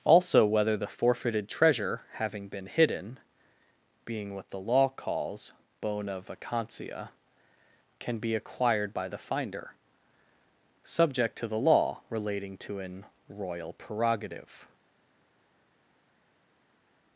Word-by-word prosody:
Also 170 -6 +8
whether 105 +1 +3
the 105 0 -3
forfeited 120 -3 +1
treasure 145 -5 +3
having 105 -2 -4
been 100 -1 -8
hidden, 130 - +2 0.9
being 105 -3 -5
what 95 -1 -10
the 95 - -7
law 130 +7 +4
calls 135 - -4 0.3
'bona 105 -3 -3
vacantia,' 115 +4 -6 0.9
can 120 -1 -3
be 115 +1 -2
acquired 110 -2 +1
by - - -3
the - - -7
finder, - - -5 1.1
subject 135 -9 +2
to 115 - -3
the 110 0 -2
law 155 +6 +5
relating 100 -3 -4
to 100 +1 -7
an 95 +1 -9 0.2
Royal 90 -5 -7
prerogative. 115 +1 -3
110 Hz, 105 wpm, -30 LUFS, 100-120 Hz, 1.1 s, Also